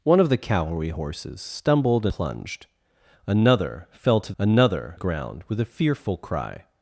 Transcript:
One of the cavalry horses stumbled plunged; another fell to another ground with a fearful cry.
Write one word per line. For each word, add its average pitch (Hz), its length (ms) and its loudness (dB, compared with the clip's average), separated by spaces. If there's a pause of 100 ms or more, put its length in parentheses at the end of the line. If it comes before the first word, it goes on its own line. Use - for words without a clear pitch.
One 170 160 4
of 170 100 4
the 131 80 4
cavalry 82 520 -2
horses 76 520 -8
stumbled 123 680 0
plunged; - 580 -6 (580)
another 101 680 2
fell 113 260 2
to - 180 -4
another 104 640 2
ground 80 540 -6
with 107 120 -4
a 113 60 0
fearful 143 500 -2
cry. 57 500 -8 (160)